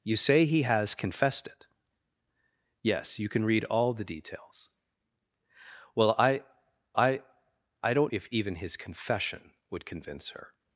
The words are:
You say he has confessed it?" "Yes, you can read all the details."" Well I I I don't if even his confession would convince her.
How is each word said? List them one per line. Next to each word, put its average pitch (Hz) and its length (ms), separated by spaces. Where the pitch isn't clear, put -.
You 110 120
say 151 300
he 156 180
has 110 320
confessed - 520
it?" - 200
"Yes, - 380
you 104 100
can 110 160
read 110 200
all 120 280
the 107 120
details."" - 640
Well 110 220
I 131 260
I 131 260
I 117 100
don't 143 200
if 98 200
even 101 240
his 85 200
confession - 800
would 90 160
convince 73 440
her. - 240